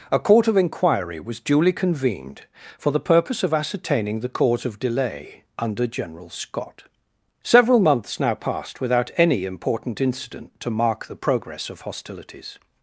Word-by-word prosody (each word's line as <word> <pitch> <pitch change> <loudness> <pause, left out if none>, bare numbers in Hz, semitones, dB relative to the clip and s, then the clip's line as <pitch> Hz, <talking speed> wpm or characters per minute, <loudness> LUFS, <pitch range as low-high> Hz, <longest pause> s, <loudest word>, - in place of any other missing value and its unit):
A - - +3
court 225 +2 +6
of 220 -3 +3
inquiry 160 - +1
was 115 +6 -9
duly 150 +9 +3
convened 130 - -3 0.3
for 145 - 0
the 150 - -2
purpose 170 +8 +3
of 175 -4 0
ascertaining 145 - -1
the 125 +1 -6
cause 120 0 +1
of 110 -5 -5
delay 125 0 -4 0.2
under 115 +1 -2
General 85 -7 -8
Scott. - - -9 0.6
Several 245 0 +7
months 145 - +1
now - - +2
passed - - -6
without 125 -1 +1
any 170 - +4
important 110 +6 -4
incident 130 -2 -4
to 120 - -4
mark 115 0 -1
the - - -12
progress - - -3
of - - -14
hostilities. - - -11
125 Hz, 155 wpm, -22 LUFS, 110-170 Hz, 0.6 s, Several